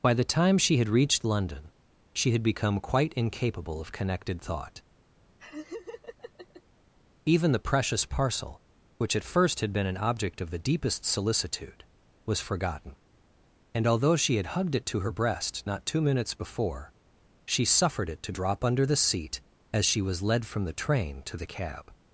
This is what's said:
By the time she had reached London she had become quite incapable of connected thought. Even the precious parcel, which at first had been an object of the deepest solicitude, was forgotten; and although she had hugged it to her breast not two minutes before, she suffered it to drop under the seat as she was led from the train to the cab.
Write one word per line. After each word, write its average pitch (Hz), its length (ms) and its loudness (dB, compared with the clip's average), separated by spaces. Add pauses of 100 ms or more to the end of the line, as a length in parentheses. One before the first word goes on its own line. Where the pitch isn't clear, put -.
By 123 120 4
the 123 100 2
time 185 320 4
she 165 200 4
had 113 120 2
reached 127 340 4
London 87 480 -2 (420)
she - 180 2
had 113 120 4
become 107 380 2
quite 147 320 2
incapable 98 680 -2
of 82 140 -10
connected 92 480 -2
thought. - 400 -8 (2500)
Even 160 260 4
the 113 160 0
precious 123 380 0
parcel, - 560 -4 (360)
which - 200 0
at 101 60 0
first - 360 2
had 104 140 -2
been 101 140 2
an 92 100 -2
object 107 420 -2
of 85 100 -4
the 85 160 -6
deepest 135 380 0
solicitude, - 800 -2 (420)
was 107 140 0
forgotten; 90 560 -4 (760)
and 117 120 2
although 117 300 4
she 139 200 2
had 95 200 -2
hugged 175 200 0
it - 100 -2
to 104 160 -2
her 95 100 -2
breast 113 540 -2
not 101 200 -4
two 160 140 0
minutes 135 340 2
before, 80 600 -4 (520)
she - 200 0
suffered - 460 2
it 78 120 -8
to - 100 -8
drop 92 340 -2
under 127 220 2
the 143 120 2
seat - 420 -2 (320)
as 104 140 2
she - 160 2
was 95 220 -2
led 113 220 2
from 101 200 -4
the 80 80 -4
train 78 480 -2
to - 160 -10
the 80 100 -6
cab. - 460 -8 (200)